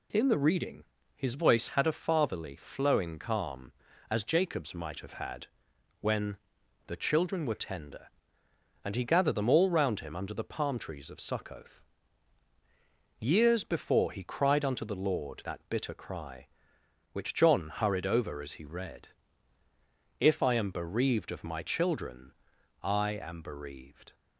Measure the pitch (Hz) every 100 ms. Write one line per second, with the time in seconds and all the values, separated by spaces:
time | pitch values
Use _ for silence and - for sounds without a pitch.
0 | _ 202 269 175 147 185 80 73 - _
1 | _ _ 131 139 165 117 - - 139 -
2 | - 160 147 87 78 - - - 143 123
3 | 87 80 - 110 80 65 65 _ _ -
4 | _ 113 - 165 190 98 76 85 82 78
5 | - - 67 64 - _ _ _ _ _
6 | 104 107 104 101 _ _ _ _ - 87
7 | - 151 180 185 143 107 - 92 73 -
8 | - _ _ _ _ _ _ _ 104 110
9 | 120 170 170 107 107 151 190 170 139 104
10 | 78 85 98 104 - - 147 127 - 73
11 | 69 78 - 120 - - - - _ _
12 | _ _ _ _ _ _ _ _ _ _
13 | _ _ 110 190 233 233 - 165 - 123
14 | 87 - 87 - 139 147 139 127 107 95
15 | 98 87 71 67 - 76 _ 90 - 82
16 | - 90 73 64 - _ _ _ _ _
17 | _ 98 - - 165 117 78 - 107 92
18 | 92 117 98 73 71 - 73 87 92 65
19 | - _ _ _ _ _ _ _ _ _
20 | _ _ 139 147 135 120 101 90 85 104
21 | 135 117 - 85 82 80 - - 180 151
22 | 71 62 67 _ _ _ _ _ 95 104
23 | 104 104 80 85 78 71 71 67 65 -
24 | - _ _